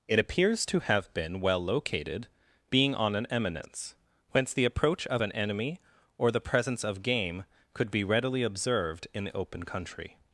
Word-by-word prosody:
It 110 - +5
appears 195 - +3
to 185 - +2
have 105 - +1
been 85 +3 -4
well 95 -1 +3
located, 90 - -2 0.4
being 135 +1 +6
on 105 -2 +1
an 105 +4 -1
eminence, 95 - -4 0.4
whence 130 0 +3
the 130 -2 +3
approach 150 +8 +2
of 120 -3 0
an 105 -4 0
enemy 110 - -2 0.4
or 120 - +4
the 120 0 0
presence 125 0 0
of 100 -2 -4
game 95 -7 0 0.3
could 125 -5 -2
be 105 -2 +1
readily 125 +5 +2
observed 95 -6 -1
in 100 -1 -5
the 100 - -8
open - - -6
country. - - -9
110 Hz, 175 wpm, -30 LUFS, 100-130 Hz, 0.4 s, being